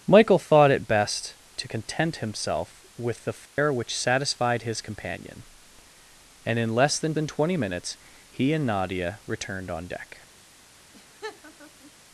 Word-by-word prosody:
Michael 200 -2 +9
thought 150 -1 +8
it - - +1
best 105 -2 0 0.2
to - - -5
content 155 +8 -3
himself 110 -2 -4 0.3
with 120 -1 -5
the 115 - -4
fare 145 +6 -1
which 120 -5 -3
satisfied 125 -2 +1
his 115 -1 -4
companion; 105 -2 -11 1.0
and 115 +2 0
in 115 -1 -1
less 140 +4 +4
than 160 0 -2
than 155 0 -2
twenty 155 +5 -1
minutes 90 -3 -4 0.3
he 130 +4 0
and 155 -3 0
Nadia 95 -2 -3
returned 95 -4 -7
on 85 0 -8
deck. - - -12
120 Hz, 135 wpm, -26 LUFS, 105-150 Hz, 1.0 s, Michael